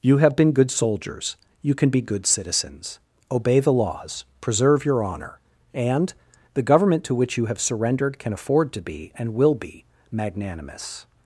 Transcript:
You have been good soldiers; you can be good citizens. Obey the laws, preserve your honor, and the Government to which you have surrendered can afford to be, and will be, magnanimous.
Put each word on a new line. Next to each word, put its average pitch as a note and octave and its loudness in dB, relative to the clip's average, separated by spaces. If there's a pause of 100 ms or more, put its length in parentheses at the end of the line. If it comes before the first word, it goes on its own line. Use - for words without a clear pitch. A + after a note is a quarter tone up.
You C3+ 6
have C#3+ 6
been D#3 6
good C3 4
soldiers; - -4 (260)
you C#3+ 0
can C#3 2
be C3 2
good G#2 -6
citizens. D#2+ -4 (320)
Obey B2 2
the C#3 4
laws, A2 -2 (160)
preserve C3 2
your C3 0
honor, D#2+ -8 (360)
and C3+ 0 (440)
the C3 -2
Government D#3+ 4
to C3 -2
which B2 -2
you A#2 0
have G#2+ -4
surrendered B2+ -2
can A2 -6
afford C#3 -2
to G2+ -8
be, D#2 -12
and A#2 -6
will C#3+ 4
be, - -10 (260)
magnanimous. G2 -8 (200)